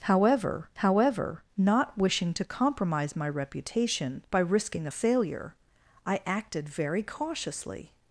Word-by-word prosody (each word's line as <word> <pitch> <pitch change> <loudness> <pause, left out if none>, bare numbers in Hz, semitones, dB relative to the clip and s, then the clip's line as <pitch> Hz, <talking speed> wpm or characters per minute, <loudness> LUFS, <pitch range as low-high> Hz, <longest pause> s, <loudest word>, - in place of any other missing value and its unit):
However 205 -2 +3
however, 205 -3 +2
not 210 +9 +3
wishing 190 -3 +2
to 195 - -2
compromise 185 - 0
my 150 -2 -3
reputation 145 - -2
by 190 - +4
risking 185 -3 0
a - - -4
failure, 235 - 0 0.5
I 195 0 0
acted 185 -6 -4
very 160 +7 -2
cautiously. 305 +9 -6
195 Hz, 120 wpm, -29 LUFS, 160-225 Hz, 0.5 s, by